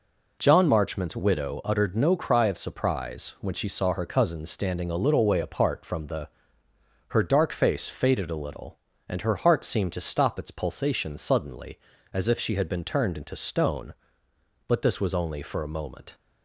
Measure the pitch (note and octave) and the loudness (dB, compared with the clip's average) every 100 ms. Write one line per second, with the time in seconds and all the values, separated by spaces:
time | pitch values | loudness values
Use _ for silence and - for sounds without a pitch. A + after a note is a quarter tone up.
0 | _ _ _ _ - E3 F3+ A2 G2+ - | _ _ _ _ 6 6 6 4 2 -2
1 | F2 A#2 G2 D#2+ C#2 C#2+ - G#2 G2+ G2+ | -4 0 0 0 -2 -4 -2 2 2 2
2 | D3 F#3 - B2 A2 F#2 - - G2 C#2+ | 2 0 2 2 2 0 -6 -2 -2 -2
3 | B1 B1+ - - G2+ F2 G2+ - F#2 F2+ | -6 -8 -8 -6 -4 -2 -4 0 0 0
4 | F2 C3+ G2+ E2 D#2 - F#2+ F2 F2 E2+ | 0 0 0 -2 -6 -4 -2 -2 -2 0
5 | B2 D3 G#2+ F2+ - - G2+ D2 - E2+ | 2 2 4 2 0 0 0 0 -6 -6
6 | D2 D#2 D2 _ _ _ _ _ _ _ | -4 -6 -8 _ _ _ _ _ _ _
7 | _ A2+ F2+ C#3 D#3 - A#2 C#2+ - - | _ 0 4 4 2 2 2 2 -4 0
8 | C3 A#2+ E2 D#2+ D2 - - _ _ _ | 2 2 0 -4 -6 -8 -14 _ _ _
9 | - F#2 A2+ G2+ E3+ D#3 - A2+ F#2 F2+ | -8 -2 0 2 4 4 2 0 0 -2
10 | - - C3+ - - - F2 - C#3+ - | -2 2 2 0 -10 -4 -4 -2 -2 -2
11 | D#2 D2+ - B2+ D2 B1 C2+ - _ _ | -6 -6 0 0 0 -10 -12 -14 _ _
12 | _ F#2+ F#2+ A#2+ - G2 E2 F2 E2+ C#3+ | _ -2 0 0 0 -2 0 -2 -2 0
13 | A2 D#2+ - - - - D#3 C#2+ A1+ - | 0 -2 -6 -4 -2 0 0 -2 -8 -16
14 | _ _ _ _ _ _ _ A#2+ B2+ - | _ _ _ _ _ _ _ 0 0 0
15 | F#2+ F2+ E2 D2 D2 F2+ D2+ D#2 C#2+ - | 0 0 -2 -4 -6 -6 -4 -6 -6 -10
16 | - - _ _ | -18 -20 _ _